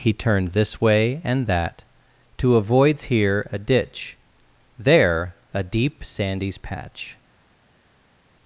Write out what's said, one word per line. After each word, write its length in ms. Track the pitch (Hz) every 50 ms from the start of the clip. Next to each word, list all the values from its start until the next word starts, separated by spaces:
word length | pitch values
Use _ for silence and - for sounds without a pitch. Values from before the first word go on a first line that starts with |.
He 120 | - 117 104
turned 400 | - - 117 104 98 92 90 90
this 280 | 104 107 - - -
way 400 | 113 110 107 107 110 120 131 160 180
and 200 | 123 127 135 123
that, 360 | 104 92 85 85 82 - - - _ _ _ _ _ _ _ _ _ -
to 180 | - 131 127 120
avoids 480 | 113 101 101 123 131 135 151 151 143 -
here 460 | - 123 110 104 98 98 104 - -
a 80 | - 101
ditch, 560 | 104 - 131 117 - - - - - - - _ _ _ _ _ _ _ _ _ _ _ _ -
there 560 | 104 131 160 165 117 87 85 82 87 92 - _ _ _ -
a 80 | 98
deep 440 | 95 92 - 113 127 147 - _ -
sandys 520 | - - - 104 95 95 95 98 98 90
patch. 600 | - - - 98 76 - - _ - - - - _ _ _ _ _ _ _ _ _ _ _ _ _ _ _ _ _ _ _ _ _ _ _ _ _ _